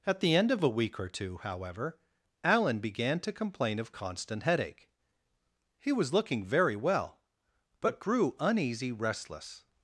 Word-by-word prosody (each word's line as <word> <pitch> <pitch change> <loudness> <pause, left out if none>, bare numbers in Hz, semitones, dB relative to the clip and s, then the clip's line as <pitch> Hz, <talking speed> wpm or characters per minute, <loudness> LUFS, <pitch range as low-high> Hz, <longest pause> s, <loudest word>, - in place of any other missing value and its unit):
At 190 -1 +1
the 180 -4 +4
end 195 +7 +6
of 255 -10 +1
a 145 - +7
week 115 -2 -1
or 95 -2 -5
two, 95 -1 -7
however, 95 - -7 0.4
Alan 215 - +5
began 120 - -1
to 215 - -4
complain 195 - -2
of 115 0 -6
constant 95 +3 -7
headache. 170 +2 0 0.9
He 285 - -1
was 195 -9 +1
looking 135 - +2
very 100 +2 +3
well, 105 - 0 0.6
but - - 0
grew - - +2
uneasy 130 - +1
restless. 110 -2 -6
120 Hz, 155 wpm, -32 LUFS, -, 0.9 s, a